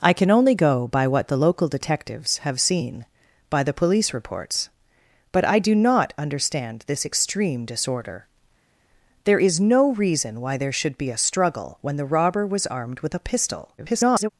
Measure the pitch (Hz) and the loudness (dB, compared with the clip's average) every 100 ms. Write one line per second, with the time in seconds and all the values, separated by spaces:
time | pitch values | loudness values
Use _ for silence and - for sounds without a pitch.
0 | 165 175 190 226 262 233 151 127 120 135 | 4 4 4 6 4 4 4 2 0 0
1 | 131 135 - 135 156 180 160 139 - 151 | 2 0 0 2 2 2 -2 -2 -2 -4
2 | - 110 113 - 147 127 - 180 120 120 | -4 -8 -6 -4 -4 -2 0 0 -4 -10
3 | 117 _ _ _ _ 147 139 - 175 208 | -16 _ _ _ _ 0 0 0 2 2
4 | 208 123 - 92 - - - _ _ _ | 0 -4 -8 -12 -8 -8 -8 _ _ _
5 | _ _ _ 185 - 208 202 214 240 247 | _ _ _ 0 2 2 2 4 4 2
6 | - - 147 143 - 151 117 110 - 143 | 0 -4 -6 -4 -4 -4 -6 -10 -6 -6
7 | - - - 190 196 123 117 117 - 127 | -4 -4 -4 -2 -2 -2 -6 -6 -4 -4
8 | 107 92 _ _ _ _ _ _ _ _ | -6 -14 _ _ _ _ _ _ _ _
9 | _ _ - 196 190 165 208 254 277 220 | _ _ 2 4 4 4 4 6 4 2
10 | 196 151 120 110 127 135 139 127 156 131 | 0 0 -4 -8 -6 -4 -4 -2 -4 -4
11 | 135 113 - - 180 120 80 - 139 147 | -6 -2 -2 0 0 -2 -12 -8 -6 -6
12 | 139 156 170 196 208 202 - 127 120 127 | 0 2 2 0 -2 -2 -4 -6 -8 -6
13 | 151 175 - 240 - - - - 135 233 | -6 -6 -4 -2 -2 -6 -10 -18 -4 2
14 | 240 240 214 | 4 4 0